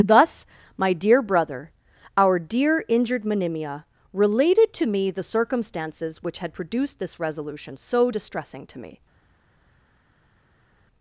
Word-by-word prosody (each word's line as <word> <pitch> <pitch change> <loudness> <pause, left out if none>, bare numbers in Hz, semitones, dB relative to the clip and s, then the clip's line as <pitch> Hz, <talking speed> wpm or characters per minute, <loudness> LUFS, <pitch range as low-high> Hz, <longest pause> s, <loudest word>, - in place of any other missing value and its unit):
Thus, 220 +9 +6 0.3
my 190 -1 +2
dear 215 - +5
brother, 165 - -1 0.5
our 190 -2 +5
dear 275 - +1
injured 240 0 +1
Monimia 165 -8 -4 0.3
related 275 - +4
to 330 - -1
me 195 -3 0
the 190 +1 -7
circumstances 170 -8 -3
which 170 -1 -6
had 170 -4 -8
produced 235 - -5
this 185 -3 -7
resolution, 150 -3 -7
so 245 - +1
distressing 215 -4 -6
to - - -16
me. - - -16
195 Hz, 120 wpm, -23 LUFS, 165-235 Hz, 0.5 s, Thus